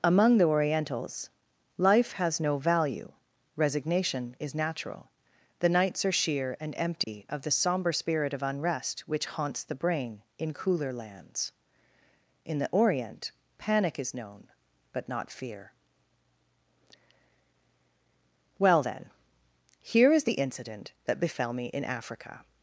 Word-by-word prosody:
Among 205 Hz, +7 st, +7 dB
the 180 Hz, -, +8 dB
Orientals 150 Hz, -4 st, 0 dB, 0.5 s
life 205 Hz, +6 st, +5 dB
has 170 Hz, -3 st, 0 dB
no 150 Hz, -2 st, +1 dB
value; 160 Hz, -2 st, 0 dB, 0.4 s
resignation 150 Hz, -4 st, 0 dB
is 150 Hz, -1 st, -7 dB
natural. 155 Hz, 0 st, -4 dB, 0.5 s
The 175 Hz, -, +4 dB
nights 180 Hz, +1 st, +3 dB
are 195 Hz, -, +3 dB
sheer 140 Hz, -7 st, +1 dB
and 155 Hz, -1 st, -6 dB
empty 110 Hz, -12 st, -3 dB
of 150 Hz, -2 st, -6 dB
the 150 Hz, -, -4 dB
somber 180 Hz, +2 st, +3 dB
spirit 155 Hz, -2 st, 0 dB
of 140 Hz, -, -5 dB
unrest 140 Hz, +5 st, -2 dB
which 155 Hz, -1 st, -3 dB
haunts 145 Hz, -3 st, -4 dB
the -, -, -7 dB
brain 130 Hz, -10 st, -2 dB, 0.2 s
in 155 Hz, -2 st, -4 dB
cooler 165 Hz, -8 st, -1 dB
lands. 110 Hz, -6 st, -6 dB, 0.9 s
In 155 Hz, -2 st, -4 dB
the 140 Hz, -, -1 dB
Orient 185 Hz, -, +1 dB, 0.3 s
panic 210 Hz, -7 st, +1 dB
is 130 Hz, -2 st, -4 dB
known, 100 Hz, -4 st, -12 dB, 0.4 s
but -, -, -6 dB
not -, -, -5 dB
fear. 110 Hz, -6 st, -11 dB, 2.9 s
"Well, -, -, +7 dB
then! -, -, -5 dB, 0.7 s
Here 250 Hz, +6 st, +7 dB
is 315 Hz, -2 st, +5 dB
the -, -, 0 dB
incident 125 Hz, -6 st, -5 dB
that -, -, 0 dB
befell 125 Hz, -8 st, -2 dB
me 125 Hz, 0 st, -5 dB
in 140 Hz, +3 st, -5 dB
Africa. 125 Hz, -3 st, -8 dB
150 Hz, 130 wpm, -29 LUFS, 130-175 Hz, 2.9 s, the